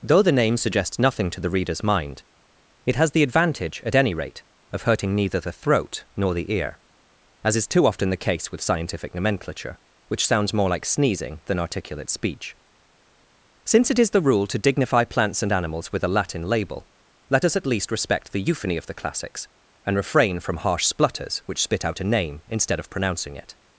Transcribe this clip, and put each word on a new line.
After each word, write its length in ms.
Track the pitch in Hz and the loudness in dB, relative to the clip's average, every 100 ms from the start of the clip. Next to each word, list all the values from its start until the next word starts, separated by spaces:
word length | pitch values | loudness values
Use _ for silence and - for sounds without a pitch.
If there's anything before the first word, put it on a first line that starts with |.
Though 200 | 117 165 | 4 4
the 80 | 190 | 6
name 260 | 135 110 117 | 4 4 2
suggests 400 | 110 101 92 - | 0 0 -2 2
nothing 320 | 127 - 92 | 2 2 -4
to 100 | - | -2
the 100 | 85 | -2
reader's 340 | 95 90 82 | 0 -2 -2
mind, 400 | 107 98 71 67 _ _ _ _ _ _ - | 0 0 -2 -12 _ _ _ _ _ _ -2
it 80 | |
has 160 | 127 160 | 2 2
the 100 | 160 | 4
advantage, 600 | 143 160 170 - 82 - | 4 4 0 -2 -6 -6
at 80 | 113 | 2
any 220 | 131 131 | 2 2
rate, 280 | 80 69 - _ _ _ | 0 -6 -10 _ _ _
of 120 | 98 | -4
hurting 300 | - 110 98 | 0 0 2
neither 260 | 101 98 90 | 0 2 0
the 120 | 87 | -4
throat 540 | - 147 131 - - - - | -6 0 0 0 -10 -10 -2
nor 160 | 98 | 0
the 180 | 85 - | 0 -2
ear, 280 | 101 71 - _ _ _ _ _ _ | -2 -2 -8 _ _ _ _ _ _
as 120 | 113 | 0
is 120 | 110 - | 0 2
too 180 | 180 | 4
often 240 | 131 - 95 | 4 2 -2
the 80 | 92 | 0
case 340 | - 87 - | -2 -2 -6
with 100 | 82 | -6
scientific 520 | - 85 85 82 - | -2 -2 -2 -8 -8
nomenclature, 640 | 87 104 98 - 80 62 - _ _ _ | -4 -2 -2 -6 -10 -12 -14 _ _ _
which 180 | - | -4
sounds 280 | - 113 104 | 2 2 2
more 160 | 107 95 | 2 2
like 160 | 87 | 0
sneezing 540 | - - 139 92 64 80 | -2 0 2 0 -6 -10
than 140 | - 90 | -4 -2
articulate 500 | 85 - - 73 69 | -2 -6 -8 -10 -8
speech. 460 | - 101 67 - - _ _ _ _ _ _ _ _ _ _ | -4 -4 -4 -14 -16 _ _ _ _ _ _ _ _ _ _
Since 280 | - 220 247 | 2 4 4
it 80 | 226 | 2
is 100 | 226 | 4
the 120 | 208 | 4
rule 260 | 143 107 98 | 4 4 2
to 100 | 117 | 0
dignify 460 | 139 135 127 120 | 0 2 2 2
plants 400 | 120 - 104 101 | 2 0 0 0
and 80 | 104 | 0
animals 400 | 98 82 80 - | 0 0 -6 -4
with 120 | 95 | -2
a 40 | 90 | 0
Latin 360 | 101 95 87 | 0 -2 -6
label, 440 | 85 113 95 - - _ _ _ _ | -2 -2 -2 -8 -14 _ _ _ _
let 160 | 135 | 2
us 120 | 175 190 | 2 0
at 100 | 139 | 0
least 260 | 113 - | -2 -2
respect 400 | 110 - 92 - | -4 -2 -2 -2
the 80 | 101 | -2
euphony 380 | 104 170 98 82 | -2 -2 -2 -4
of 80 | - | -6
the 80 | |
classics 540 | 85 80 - - - - _ _ _ - | -8 -8 -8 -10 -12 -16 _ _ _ 0
and 120 | 98 | 0
refrain 420 | - 156 113 87 | 2 4 4 2
from 180 | - 82 | -4 -2
harsh 280 | 101 87 - | 0 0 -2
splutters 560 | - 143 - - - - | 0 0 0 -8 -8 -6
which 160 | - | -6
spit 220 | - 101 | -2 -2
out 160 | 82 82 | -2 -2
a 40 | |
name 380 | 95 113 82 76 - | 0 0 -2 -8 -8
instead 320 | 110 - 80 | -4 -2 -4
of 100 | - | -4
pronouncing 460 | 90 95 85 73 69 | -4 -2 -2 -8 -12
it. 180 | - - _ | -16 -20 _